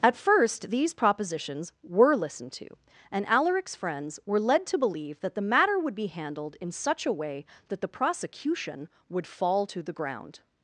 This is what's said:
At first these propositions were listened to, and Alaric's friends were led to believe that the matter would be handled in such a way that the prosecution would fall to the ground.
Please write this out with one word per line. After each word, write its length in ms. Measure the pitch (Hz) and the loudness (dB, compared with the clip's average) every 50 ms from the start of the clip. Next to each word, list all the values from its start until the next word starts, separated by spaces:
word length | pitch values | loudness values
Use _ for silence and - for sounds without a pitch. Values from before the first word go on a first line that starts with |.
| - | 6
At 120 | 240 240 | 4 4
first 560 | - - 392 415 403 247 220 - - - - | 4 4 4 6 6 6 4 0 -6 -6 -4
these 240 | 214 254 294 330 - | -2 0 0 -2 0
propositions 760 | - 240 208 202 - 208 175 170 156 - - 139 143 170 - _ _ - | 2 2 2 4 2 -2 -4 -4 -6 -6 -8 -8 -8 -8 -10 _ _ -16
were 320 | - 175 190 240 285 302 | -2 6 8 8 8 8
listened 380 | 220 165 147 - - 123 127 - | 2 0 -4 -6 -10 -12 -12 -12
to, 140 | - - - - _ _ _ _ - _ _ | -14 -16 -16 -18 _ _ _ _ -20 _ _
and 160 | - 196 202 | -4 -4 0
Alaric's 480 | - 220 254 302 349 359 381 370 - - | 2 4 4 4 4 2 0 -2 -6 -12
friends 440 | - - 175 151 139 147 151 - - _ | -6 -6 -4 -4 -4 -6 -8 -10 -10 _
were 140 | - 208 208 | 0 0 2
led 260 | 214 233 269 349 381 | 4 4 4 2 2
to 120 | - - 294 | 0 -2 0
believe 400 | 254 214 165 156 151 147 151 _ | 0 0 -2 -4 -8 -10 -10 _
that 160 | - 180 _ | -8 -6 _
the 60 | 214 | -4
matter 360 | 202 202 233 277 339 403 403 | -2 2 4 4 4 4 2
would 180 | 381 320 294 202 | 0 0 -2 -2
be 120 | 208 214 | -4 -6
handled 480 | 180 151 170 156 147 147 151 151 151 147 - | -6 -6 -6 -8 -6 -6 -6 -8 -10 -10 -8
in 100 | - 175 | -8 -8
such 340 | 170 - - 269 - - - | -8 -4 -2 -2 -2 0 -2
a 80 | 311 208 | -4 -2
way 320 | 151 151 151 139 139 147 _ - - _ _ | -2 -4 -6 -6 -8 -10 _ -20 -20 _ _
that 120 | 202 185 | -6 -6
the 60 | - | -6
prosecution 1000 | 185 - - 247 302 349 - - - - - - 294 339 - - 156 143 139 147 - _ _ _ _ | -8 -2 -2 0 0 0 -2 -8 -10 -10 -6 -4 -4 -2 -2 -4 -10 -10 -10 -14 -14 _ _ _ _
would 160 | 175 180 170 | -6 -6 -6
fall 400 | - - - 190 180 185 202 202 | -6 -6 -2 0 2 2 0 0
to 160 | 196 - 185 | -2 -6 -8
the 120 | 156 175 165 | -8 -8 -6
ground. 480 | - 156 139 131 107 - - - - _ _ _ _ | -6 -6 -6 -6 -8 -12 -14 -18 -20 _ _ _ _